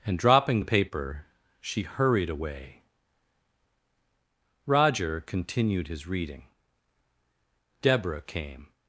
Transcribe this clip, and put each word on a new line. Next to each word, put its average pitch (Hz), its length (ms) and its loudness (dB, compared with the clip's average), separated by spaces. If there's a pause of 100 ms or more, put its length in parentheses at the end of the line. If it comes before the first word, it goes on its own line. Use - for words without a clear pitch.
And 95 120 -2
dropping 123 420 6
the 95 80 0
paper, 76 640 -2 (340)
she - 220 -6
hurried 110 480 0
away. 71 520 -10 (1800)
Roger 120 540 2
continued 95 680 -2
his 78 180 -8
reading. 82 380 -6 (1400)
Deborah 90 420 2
came. 71 460 -10 (200)